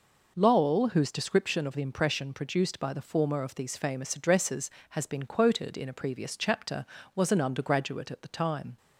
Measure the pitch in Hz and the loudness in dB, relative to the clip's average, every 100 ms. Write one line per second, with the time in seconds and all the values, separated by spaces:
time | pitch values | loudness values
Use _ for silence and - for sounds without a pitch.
0 | _ _ _ - 208 233 143 165 247 165 | _ _ _ 4 6 6 4 4 4 4
1 | 143 - - 190 - 175 143 135 135 - | 2 -2 2 2 2 -4 -2 -4 -6 -2
2 | 151 - 139 131 143 180 185 - 135 143 | -2 0 -6 -8 -2 0 0 -2 -6 -6
3 | - 165 147 143 131 - 127 - 143 131 | -2 0 2 0 -4 -8 -8 -4 -4 -4
4 | 131 147 170 180 - 165 - - - - | -6 -4 2 2 2 -4 -8 -12 -8 -8
5 | - 139 135 - 233 220 135 - 131 127 | -4 -6 -4 4 4 4 -4 -8 -10 -6
6 | 139 123 110 - - - - 143 - - | -6 -6 -8 -4 -2 -2 -4 -8 -8 -16
7 | - - 185 196 131 131 143 139 139 143 | -8 -2 2 4 2 -2 0 0 0 -10
8 | - 135 - - 165 147 123 123 _ | -10 -12 -14 -4 -2 -2 -8 -16 _